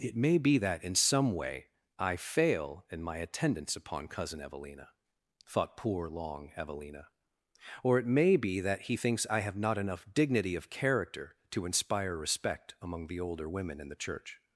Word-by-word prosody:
"It 125 -4 -5
may 150 +9 +5
be 145 -2 +6
that 95 - -1
in 90 +1 -5
some 135 +3 +6
way - - -5 0.3
I 95 -1 +1
fail 160 - +1
in 80 -2 -9
my 85 -1 -5
attendance 85 0 -1
upon - - -8
Cousin - - -6
Evelina," 70 0 -13 0.5
thought - - -1
poor 90 -6 -2
long 80 -3 -9
Evelina, 75 -1 -10 0.7
"or 125 0 +6
it 125 - -1
may 160 +10 +7
be 95 -5 -1
that 100 +1 -1
he 120 - -1
thinks 115 0 +1
I 110 - +1
have 105 -2 -3
not 110 0 +1
enough 95 -3 -4
dignity 110 -10 +3
of 80 -1 -8
character 135 -1 -1
to - - -3
inspire 95 +1 +1
respect 75 -2 -2
among 85 -3 -8
the 90 +2 -7
older 85 -3 -5
women 85 -5 -6
in 70 - -12
the 75 - -11
church." - - -8
95 Hz, 175 wpm, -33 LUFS, 80-120 Hz, 0.7 s, may